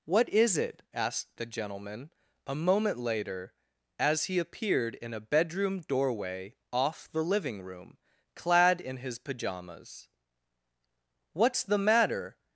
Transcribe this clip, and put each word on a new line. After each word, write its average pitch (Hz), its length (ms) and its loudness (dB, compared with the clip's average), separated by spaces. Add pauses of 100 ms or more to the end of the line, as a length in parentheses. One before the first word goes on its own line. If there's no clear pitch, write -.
"What 202 240 4
is 208 280 4
it?" - 240 -2 (140)
asked 117 420 -4
the 120 80 -4
gentleman 104 640 -8 (360)
a 139 80 -4
moment 185 420 2
later 104 560 -4 (460)
as 151 260 2
he 185 140 0
appeared 147 560 0
in 117 180 -8
a 110 60 -6
bedroom 175 600 0
doorway 107 760 -2 (180)
off 135 380 -2
the 160 120 0
living 165 380 0
room 90 380 -12 (360)
clad 175 460 4
in 131 160 -6
his 123 220 -8
pajamas. 92 880 -6 (1300)
"What's 220 280 2
the 202 160 0
matter? 196 600 2 (180)